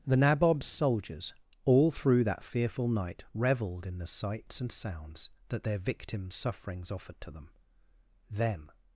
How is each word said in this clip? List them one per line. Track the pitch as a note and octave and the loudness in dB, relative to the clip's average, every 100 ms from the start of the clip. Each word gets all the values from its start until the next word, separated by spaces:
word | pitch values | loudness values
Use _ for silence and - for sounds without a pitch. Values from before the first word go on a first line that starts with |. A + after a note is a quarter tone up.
The | - C3 | 4 4
Nabob's | C#3 D3 E3+ D#3 | 6 6 4 4
soldiers | - - C#3+ A2+ - D#2 - - _ _ | 0 0 2 2 -2 -10 -10 -12 _ _
all | - B2+ D#3+ | 4 6 6
through | - C3+ B2 | 4 4 6
that | A2 - | 4 -2
fearful | - A#2+ A#2+ - A#2+ | -4 -2 -2 0 0
night | A2 F2+ - - | 0 -2 -8 -12
revelled | A2 B2 C3 G2+ F2+ | -2 0 2 -2 -6
in | F#2 F2 | -8 -6
the | E2+ | -6
sights | - G2+ A2 - - | -4 -4 -6 -6 -6
and | B2 | -2
sounds | - G#2+ D#2+ D2+ D2+ - - _ | -4 -4 -8 -10 -10 -10 -12 _
that | A#2 | -4
their | A2 G#2 | -2 -2
victims' | F#2 - - G#2 F#2 | -4 -6 -8 -8 -4
sufferings | - B2 - - F#2 F2 | -2 -2 -4 -10 -10 -8
offered | F#2 - - | -10 -10 -14
to | - | -12
them | D2+ C#2+ _ _ _ _ _ _ _ _ | -12 -18 _ _ _ _ _ _ _ _
them. | G2+ A2+ E2+ D2 _ _ | -2 -2 -2 -10 _ _